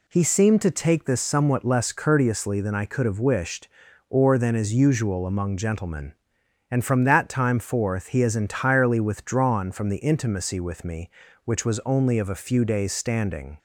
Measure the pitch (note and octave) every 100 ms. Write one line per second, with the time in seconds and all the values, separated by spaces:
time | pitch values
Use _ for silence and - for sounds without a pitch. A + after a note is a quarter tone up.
0 | _ F3 E3 - G3+ G#3+ G3 - E3 E3
1 | - B2+ - D3 D3 C3 A#2+ B2 - -
2 | - D3+ B2 G#2 G#2 G2+ G2+ G#2 G#2 -
3 | A#2+ G2 C3 A2 E2 - - _ - _
4 | _ C3 C3+ C3 A#2 A#2 G#2 A#2 C#3+ A#2+
5 | A2 F2+ F#2 G2+ G2+ F#2+ A2 G#2 F2+ D2+
6 | C#2+ - _ _ _ _ _ B2 - B2+
7 | B2+ D#3 B2 C#3 B2 A#2+ - B2 G2+ F#2
8 | - B2+ A#2+ A2 G#2 - C3 C3 B2 A#2
9 | G#2+ G2+ - B2 C3 A2 F#2 - G#2 G2+
10 | C#3+ D#3 B2 G2 - F#2 F2 E2+ F2 E2
11 | F2 - - _ - A2+ A#2 G#2+ B2 C3+
12 | C3 A#2 G2 F#2+ - B2 A2 G#2 G2 -
13 | - A2+ G#2 D#2 C2+ D2+